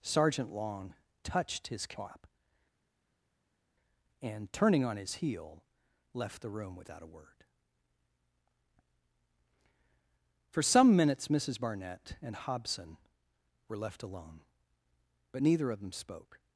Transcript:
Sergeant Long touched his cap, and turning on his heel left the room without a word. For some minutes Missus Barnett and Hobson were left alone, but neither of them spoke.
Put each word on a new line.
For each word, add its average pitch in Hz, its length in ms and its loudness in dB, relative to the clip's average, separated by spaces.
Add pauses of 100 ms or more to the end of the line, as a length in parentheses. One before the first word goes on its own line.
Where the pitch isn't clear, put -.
Sergeant 151 500 2
Long 101 440 -6 (280)
touched - 440 -4
his 110 180 -8
cap, - 400 -14 (2000)
and 107 320 -8
turning 180 320 6
on 107 120 -2
his 98 180 -8
heel 85 480 -4 (500)
left 113 280 -6
the 117 80 -8
room 101 260 -8
without 82 260 -14
a 82 60 -16
word. 80 380 -20 (3000)
For 156 100 0
some 247 340 8
minutes 151 340 4
Missus 143 280 0
Barnett 98 640 -8
and 113 140 -8
Hobson 101 600 -8 (680)
were 110 100 -8
left 104 260 -6
alone, 80 380 -12 (920)
but 135 120 -2
neither 151 300 4
of 101 100 -6
them 95 120 -10
spoke. - 480 -14 (140)